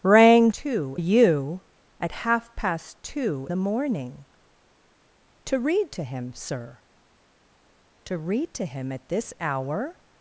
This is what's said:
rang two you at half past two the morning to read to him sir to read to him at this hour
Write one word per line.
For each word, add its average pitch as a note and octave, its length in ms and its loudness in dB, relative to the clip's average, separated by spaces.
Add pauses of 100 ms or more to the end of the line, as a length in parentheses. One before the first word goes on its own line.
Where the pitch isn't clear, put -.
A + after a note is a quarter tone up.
rang A3+ 480 8
two D#3 440 -4
you E3+ 680 2 (400)
at E3+ 100 -4
half - 440 -4
past - 480 -6
two D#3 460 -4
the F3 80 -4
morning F#3+ 680 -4 (1200)
to C4+ 120 0
read D#4+ 340 -2
to D#3+ 120 -8
him B2+ 280 -10
sir B2 460 -12 (1300)
to F#3 120 -6
read G3 380 -4
to G3 100 -6
him C3 280 -8
at - 160 -12
this G3+ 320 -4
hour D3+ 580 -6 (220)